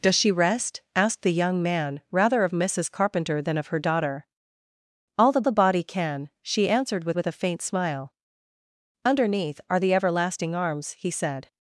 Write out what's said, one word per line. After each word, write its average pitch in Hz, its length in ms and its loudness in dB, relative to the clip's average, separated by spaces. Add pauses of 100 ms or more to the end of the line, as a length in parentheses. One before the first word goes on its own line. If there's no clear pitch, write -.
"Does 190 140 2
she 214 160 2
rest?" 180 500 0 (140)
asked 202 260 2
the 180 120 2
young 175 280 0
man, 156 480 -2
rather 220 340 2
of 175 80 0
Missus 175 380 -2
Carpenter 170 500 -2
than 156 160 -2
of 151 120 -4
her 165 100 -2
daughter. 156 480 -2 (920)
"All 240 160 6
the 277 100 2
the 254 100 2
body 190 320 4
can," 151 460 -6 (120)
she - 260 0
answered 214 380 -2
with 165 120 -2
with 175 120 -2
a - 160 -4
faint 175 200 -2
smile. 151 500 -4 (960)
"'Underneath 202 640 0
are 180 100 2
the 185 140 2
everlasting 175 600 0
arms'" 160 460 -4
he 180 100 -4
said. 139 380 -6 (260)